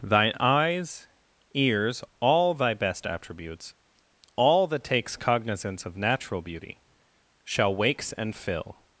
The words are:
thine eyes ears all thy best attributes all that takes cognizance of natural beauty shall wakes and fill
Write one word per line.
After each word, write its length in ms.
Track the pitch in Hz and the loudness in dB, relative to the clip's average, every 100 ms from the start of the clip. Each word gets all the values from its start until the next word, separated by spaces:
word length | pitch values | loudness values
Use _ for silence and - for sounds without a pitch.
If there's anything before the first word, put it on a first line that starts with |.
thine 300 | 98 107 107 - | 6 4 4 2
eyes 680 | 123 143 160 175 170 - - _ _ _ _ | 4 4 2 -2 -6 -12 -20 _ _ _ _
ears 500 | 139 135 104 107 123 - _ | 0 2 4 0 -4 -12 _
all 340 | 120 160 180 | 2 4 2
thy 200 | 151 123 | 2 0
best 320 | 107 98 90 | 2 -2 -2
attributes 680 | - 85 - 87 82 82 - _ _ _ _ _ _ | -6 -8 -8 -12 -10 -12 -14 _ _ _ _ _ _
all 300 | - 127 175 180 | 2 4 4 2
that 160 | 151 | -2
takes 320 | - 123 - | 0 -2 -2
cognizance 680 | - - 120 113 101 101 95 | -4 0 0 0 -6 -6 -8
of 100 | - | -10
natural 460 | 87 104 131 - 95 | -4 -2 -2 -2 -8
beauty 380 | 85 82 - - _ _ _ _ _ _ | -8 -12 -12 -18 _ _ _ _ _ _
shall 320 | - - 101 | -6 2 2
wakes 380 | 98 110 147 - | 4 2 0 -8
and 220 | - 110 | -6 -6
fill 420 | 107 - 85 - - _ _ | -6 -4 -4 -6 -16 _ _